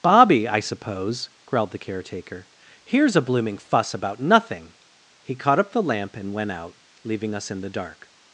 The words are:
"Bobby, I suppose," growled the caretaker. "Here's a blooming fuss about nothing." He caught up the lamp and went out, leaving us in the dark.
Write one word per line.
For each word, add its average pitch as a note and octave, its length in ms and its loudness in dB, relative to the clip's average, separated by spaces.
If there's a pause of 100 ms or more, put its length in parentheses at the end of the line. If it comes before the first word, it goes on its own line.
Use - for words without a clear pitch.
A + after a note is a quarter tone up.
"Bobby, F3+ 460 6
I G#2+ 120 0
suppose," G#2 680 -6 (160)
growled A2 260 0
the A2 60 -10
caretaker. F#2 720 -10 (360)
"Here's C4 320 2
a D#3 60 6
blooming A#2 360 -2
fuss - 360 0
about G2+ 260 -6
nothing." D3 540 0 (480)
He C3 140 -8
caught C#3+ 240 2
up G3 120 -2
the A#3 100 0
lamp G#2+ 340 -4
and G2 180 -8
went G#2 180 -4
out, F2 240 -12 (280)
leaving A2 300 -4
us G2+ 180 -10
in F#2+ 100 -8
the G2 80 -10
dark. F#2 400 -10 (240)